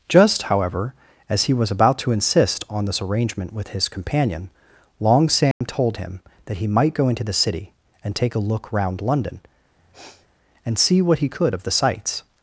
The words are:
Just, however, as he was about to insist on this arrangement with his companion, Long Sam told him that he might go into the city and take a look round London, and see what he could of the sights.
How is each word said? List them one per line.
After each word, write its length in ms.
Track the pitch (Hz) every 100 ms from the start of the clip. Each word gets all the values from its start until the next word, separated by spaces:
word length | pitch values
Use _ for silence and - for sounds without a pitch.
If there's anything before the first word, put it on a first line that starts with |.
| -
Just, 340 | 170 208 -
however, 500 | - 101 92 87 117 - _ _ -
as 140 | 104
he 100 | -
was 180 | 127 107
about 260 | 98 113 131
to 120 | -
insist 540 | 107 - 170 107 - -
on 160 | 107
this 160 | 101 -
arrangement 520 | 95 107 117 - 90
with 160 | 107 98
his 200 | 98 -
companion, 600 | - - 147 127 80 98 _ _ _ _ _
Long 300 | 107 127 156
Sam 360 | - 143 -
told 320 | 120 - 120
him 260 | 107 85 92 - _
that 120 | - 92
he 100 | 107
might 280 | 107 151
go 140 | 156 131
into 140 | 113
the 100 | 110
city 380 | 98 110 85 101 _ _ _
and 120 | 107
take 200 | - 123
a 40 | 113
look 320 | 101 113 -
round 300 | 107 95 92
London, 400 | 104 147 110 - _ _ _ _ _ - - - _ _ _ _
and 140 | - 110
see 220 | - 185
what 180 | 175 165
he 100 | 139
could 260 | - 160
of 100 | 92
the 80 | -
sights. 520 | - 135 104 - - _ _